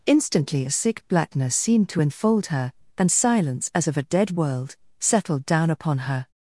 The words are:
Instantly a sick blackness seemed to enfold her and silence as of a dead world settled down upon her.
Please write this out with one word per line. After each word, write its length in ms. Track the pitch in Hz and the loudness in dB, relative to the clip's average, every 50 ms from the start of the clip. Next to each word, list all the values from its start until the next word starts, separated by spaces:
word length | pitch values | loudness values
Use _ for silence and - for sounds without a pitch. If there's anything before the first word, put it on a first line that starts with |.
| _ | _
Instantly 580 | - 285 302 - - - 180 143 - 151 139 131 | 4 4 4 4 2 0 0 0 0 -2 -4 -2
a 60 | 135 | -2
sick 360 | - - - 226 220 - _ _ | -4 -2 -2 -2 -2 -4 _ _
blackness 440 | 185 170 151 - - 143 131 127 - | 0 0 0 0 -2 -4 -2 -2 -2
seemed 360 | - - 226 233 226 202 - | -2 0 2 2 2 2 0
to 120 | - 170 | 0 0
enfold 480 | 151 147 - - - 220 226 214 190 | 0 0 0 0 0 0 2 0 -2
her 240 | - 156 131 127 127 _ - - - _ | -2 -4 -4 -4 -6 _ -14 -20 -14 _
and 120 | - 185 175 | 0 0 2
silence 640 | - - - 240 240 226 175 139 127 131 - - - | 2 2 2 2 2 2 0 0 -2 -6 -8 -2 -2
as 140 | - 151 | 0 0
of 100 | 160 139 | 0 -2
a 60 | 147 135 | -2 -4
dead 280 | _ 170 175 214 202 | _ 0 0 0 0
world 440 | 175 170 160 143 131 127 131 139 - _ - - - _ | 0 -2 -2 -2 -2 -4 -6 -8 -14 _ -20 -20 -14 _
settled 440 | - - 233 208 - - 156 135 135 | -2 0 0 0 2 0 -4 -4 0
down 280 | - 170 160 165 165 | 0 0 2 2 0
upon 280 | 156 _ - 156 147 135 | 0 _ -2 -2 -2 -2
her. 280 | 127 131 135 131 127 _ _ _ _ | -2 -4 -4 -6 -6 _ _ _ _